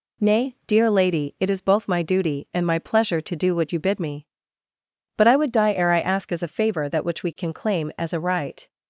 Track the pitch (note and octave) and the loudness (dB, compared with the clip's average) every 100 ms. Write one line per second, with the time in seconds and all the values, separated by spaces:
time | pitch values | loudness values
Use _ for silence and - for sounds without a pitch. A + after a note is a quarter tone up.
0 | _ _ G#3 G#3+ C4 _ - G#3 A3+ G3+ | _ _ 2 2 0 _ 0 2 4 4
1 | F#3 E3 C#3+ _ F#3+ F#3+ - G#3 - F3 | 2 2 -2 _ -2 0 2 0 2 -2
2 | E3 F#3+ D#3+ C#3+ - F3+ F3 E3 - A3+ | 0 0 0 -4 -6 -2 0 -2 0 0
3 | A3 E3 - D#3+ F#3 E3+ D#3+ E3 F#3 G3+ | 0 -4 -4 -2 0 0 -2 -2 -2 -2
4 | D#3 C#3+ _ _ _ _ _ _ _ _ | -6 -8 _ _ _ _ _ _ _ _
5 | _ - G#3+ C#4 D4+ A3 G#3+ G3 F3 F3 | _ 2 4 4 2 2 2 2 2 2
6 | - F#3+ - E3+ E3 - A3 E3+ D3 D#3+ | 0 -4 -4 -6 -4 -2 0 0 -2 -2
7 | - D#3+ F3 - E3 - A3 F#3 D3+ - | -2 -4 -6 -4 -6 -4 -2 -2 -4 -4
8 | E3 E3 F3 F3+ C#3+ - - _ | -4 -2 -2 -2 -4 -10 -20 _